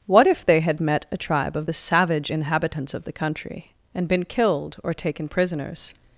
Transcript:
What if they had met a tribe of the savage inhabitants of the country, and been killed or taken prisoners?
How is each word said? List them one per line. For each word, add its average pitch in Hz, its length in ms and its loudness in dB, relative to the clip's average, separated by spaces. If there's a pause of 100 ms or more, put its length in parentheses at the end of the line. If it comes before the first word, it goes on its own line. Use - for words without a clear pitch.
What 208 220 8
if - 180 2
they 160 140 6
had 160 220 0
met 151 300 0
a 185 60 -4
tribe 151 380 -2
of 156 120 -4
the 165 80 -4
savage 165 580 2
inhabitants 156 680 -2
of 165 120 -8
the - 80 -10
country, - 600 -8 (220)
and 180 140 -4
been 180 160 0
killed 156 600 0
or 156 100 -2
taken 156 340 -6
prisoners? 170 680 -4 (240)